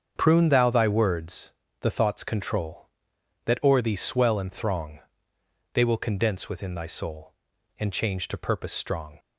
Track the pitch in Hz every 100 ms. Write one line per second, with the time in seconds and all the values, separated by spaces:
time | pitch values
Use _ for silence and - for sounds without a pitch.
0 | _ - 156 165 170 135 123 117 110 107
1 | 104 87 80 - - _ _ _ 113 -
2 | 107 - - 110 - 104 82 - _ _
3 | _ _ _ _ - 127 143 135 113 101
4 | - 127 120 107 95 - 110 90 78 73
5 | _ _ _ _ _ _ _ - 120 113
6 | - 98 110 95 - 87 95 87 82 -
7 | 87 78 - _ _ _ _ _ 104 -
8 | 110 92 - - - 107 85 - - 87
9 | 76 73 _